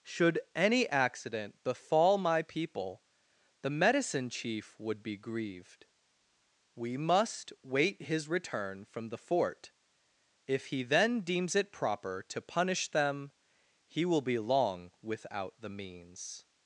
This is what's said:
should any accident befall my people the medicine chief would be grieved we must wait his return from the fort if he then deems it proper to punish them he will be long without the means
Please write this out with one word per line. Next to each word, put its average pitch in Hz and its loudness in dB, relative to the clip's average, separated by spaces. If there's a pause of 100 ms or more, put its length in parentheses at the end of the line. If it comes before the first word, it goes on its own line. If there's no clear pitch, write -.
should 170 2 (160)
any 220 4
accident 120 -2
befall 160 4
my 165 2
people 127 -6 (580)
the - -2
medicine 160 2
chief - -6
would 107 -4
be 107 -4
grieved 107 -8 (920)
we 120 -4
must 175 2 (100)
wait 147 2
his 151 -2
return 104 -4
from 113 -10
the 117 -8
fort - -2 (760)
if 135 -2
he 135 -4
then 202 4
deems 180 -2
it 196 0
proper 101 -4
to 120 -6
punish 180 -2
them 143 0 (540)
he 160 -2
will 165 4
be 120 0
long 104 0 (100)
without 104 -6
the 107 -8
means 90 -12 (200)